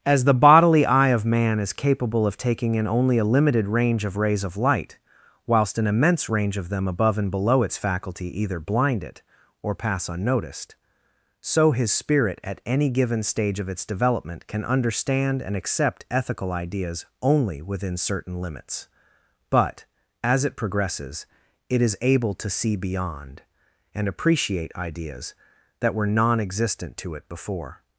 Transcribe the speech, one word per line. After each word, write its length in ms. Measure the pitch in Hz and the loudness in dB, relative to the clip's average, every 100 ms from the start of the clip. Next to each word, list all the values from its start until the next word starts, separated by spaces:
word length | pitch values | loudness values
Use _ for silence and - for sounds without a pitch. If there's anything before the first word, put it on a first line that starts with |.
As 200 | 139 143 | 2 4
the 100 | 127 | 4
bodily 500 | 127 143 160 170 160 | 8 10 10 8 4
eye 260 | 135 131 135 | 4 4 4
of 160 | 120 | 2
man 340 | 110 117 117 107 | 2 2 2 0
is 140 | 101 | -2
capable 520 | - 143 135 120 113 | -2 0 0 0 2
of 100 | 104 | 0
taking 380 | - 123 117 117 | 0 -4 -2 0
in 140 | 113 107 | 0 0
only 320 | 117 127 120 | 2 2 2
a 60 | |
limited 420 | 107 131 151 120 101 | 4 4 4 2 2
range 360 | 113 120 113 | 2 2 0
of 140 | 104 98 | -2 -2
rays 280 | 107 104 | 0 0
of 120 | 95 92 | -2 -2
light, 420 | 127 120 - - _ _ _ _ - | 0 0 -4 -16 _ _ _ _ 0
whilst 320 | 113 107 - | 2 2 0
an 80 | 107 | 0
immense 440 | 107 156 175 - | 2 2 2 0
range 260 | 107 104 98 | 0 0 -2
of 140 | 87 | -4
them 180 | 98 98 | -2 -2
above 300 | 90 110 104 | 2 0 2
and 120 | 101 | -2
below 320 | 98 104 131 | 0 2 2
its 140 | 101 - | 0 -2
faculty 500 | 101 90 95 87 90 78 | -2 -2 -6 -8 -8 -4
either 200 | 104 87 | -4 -4
blind 440 | 80 110 139 113 | -2 0 0 -2
it 180 | 69 - _ _ _ _ | -6 -16 _ _ _ _
or 120 | 104 | -6
pass 340 | 98 113 95 - | -4 -2 -4 -4
unnoticed, 680 | 85 107 127 78 - - - _ _ _ _ _ _ | -4 -2 -2 -4 -14 -18 -20 _ _ _ _ _ _
so 300 | - 160 156 | -2 4 4
his 200 | 127 113 | 4 -2
spirit 480 | - - 147 107 - | -2 0 2 2 -2
at 200 | 95 98 | -10 -10
any 240 | - 135 147 | -2 0 2
given 340 | 127 123 113 | 0 0 0
stage 380 | 104 - 104 98 | -2 -2 -2 -2
of 80 | 95 | -6
its 160 | 90 | -8
development 640 | - 95 123 113 82 85 - | -6 0 0 0 -4 -12 -6
can 180 | 107 | -6
understand 760 | 92 131 120 - - 135 135 135 | -2 0 0 -2 -2 -2 0 -2
and 120 | 98 | -4
accept 520 | 101 - - 139 - - | -6 -4 -2 -2 -2 -6
ethical 400 | 127 127 117 92 | -4 -4 -6 -4
ideas 540 | 87 87 98 87 85 - _ | -4 -4 -6 -6 -8 -12 _
only 380 | 131 151 113 71 | 0 2 0 -4
within 380 | 85 98 98 87 | -6 -6 -4 -4
certain 420 | - 98 - 90 | -4 -6 -4 -6
limits; 480 | 90 69 - - - _ _ _ _ _ _ | -6 -10 -12 -14 -14 _ _ _ _ _ _
but, 340 | 127 90 - - _ _ _ | 0 0 -6 -20 _ _ _
as 220 | 120 135 139 | -2 0 0
it 100 | - | -4
progresses, 720 | 104 101 95 - 67 73 - _ _ _ _ | -4 -2 -2 -4 -10 -12 -16 _ _ _ _
it 140 | 123 | 2
is 160 | 120 98 | 2 2
able 340 | 127 131 113 | 2 2 2
to 140 | 95 104 | -4 -6
see 260 | - 110 | -4 -2
beyond, 680 | 101 92 92 90 73 69 69 _ _ _ _ _ | -2 -2 -2 -4 -8 -14 -18 _ _ _ _ _
and 140 | 104 101 | -4 -4
appreciate 640 | - 165 160 - 92 80 - | 0 0 2 0 -4 -6 -8
ideas 580 | 87 80 78 64 - _ _ _ _ _ | -8 -6 -10 -10 -14 _ _ _ _ _
that 140 | 117 | -2
were 120 | 104 104 | 0 0
non 340 | 107 117 117 | 2 2 2
existent 560 | 98 95 113 - 82 - | -2 -2 -2 -2 -10 -10
to 180 | 90 | -10
it 140 | 76 _ | -10 _
before. 540 | 85 - 92 69 85 _ | -12 -8 -6 -8 -14 _